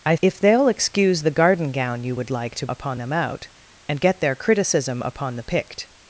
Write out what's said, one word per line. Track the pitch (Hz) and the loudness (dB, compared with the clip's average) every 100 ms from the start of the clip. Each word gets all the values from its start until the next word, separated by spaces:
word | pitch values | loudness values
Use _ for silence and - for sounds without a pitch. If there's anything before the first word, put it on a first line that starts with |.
I | 156 160 | 2 2
if | 185 - | 2 4
they'll | 202 233 277 | 4 6 4
excuse | 214 - - 190 175 | 0 -2 2 2 2
the | 151 | 0
garden | 147 170 185 151 | 2 2 2 -2
gown | 131 127 120 | -2 -4 -4
you | 123 | -4
would | 123 120 | -4 -4
like | 127 120 - | -4 -6 -8
to | 127 | -8
upon | 135 139 123 | -6 -6 -6
them | 120 | -4
out, | 160 139 - - - - - - | -4 -4 -6 -14 -20 -20 -16 -6
and | 143 | 2
get | 180 185 | 2 2
their | 147 131 | -2 0
criticism | - 214 190 156 131 123 | 2 2 2 0 0 -4
upon | - - 135 | -6 -6 -8
the | 120 | -6
pict | - 180 - - - - | -4 -4 -4 -16 -18 -20